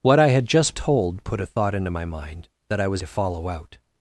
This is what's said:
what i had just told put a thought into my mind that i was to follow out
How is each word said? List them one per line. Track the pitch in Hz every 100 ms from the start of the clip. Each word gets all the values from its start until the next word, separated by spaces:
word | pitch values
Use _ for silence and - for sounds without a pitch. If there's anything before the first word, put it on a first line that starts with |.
what | 127 147
i | 151
had | 131 120
just | 160 151
told | - - 139 90 92
put | - 104
a | 92
thought | - 101
into | 98 92
my | 85
mind | 85 80 76 80 - _ _
that | 101
i | 98
was | 95
to | 92
follow | - 95 85 87
out | 82 - - _ _